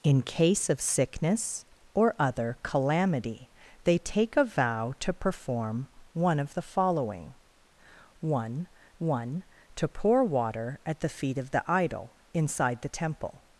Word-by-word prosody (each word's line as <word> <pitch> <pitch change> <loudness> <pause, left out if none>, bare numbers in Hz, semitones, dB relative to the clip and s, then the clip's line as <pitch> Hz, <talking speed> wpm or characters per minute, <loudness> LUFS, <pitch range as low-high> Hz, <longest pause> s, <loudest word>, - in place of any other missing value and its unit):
In 140 -4 +6
case 170 +10 +4
of 160 -7 +1
sickness 165 - +1 0.3
or 220 +2 +5
other 125 -4 0
calamity, 135 - 0 0.3
they 175 0 +5
take 220 +5 0
a 295 - +8
vow 125 - 0
to 185 - -1
perform 125 - -3 0.2
one 170 -2 +3
of 140 0 -4
the 180 - -3
following: 140 - -1 0.8
one 145 +1 -2 0.3
one, 155 0 -2 0.3
To 160 - 0
pour 235 - +4
water 120 - -1
at 160 -1 -4
the 165 - 0
feet 140 -2 -4
of 135 0 -6
the - - +2
idol 175 -1 0 0.2
inside 125 -7 +1
the 145 - -6
temple. 160 -3 -5
150 Hz, 135 wpm, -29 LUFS, 125-175 Hz, 0.8 s, a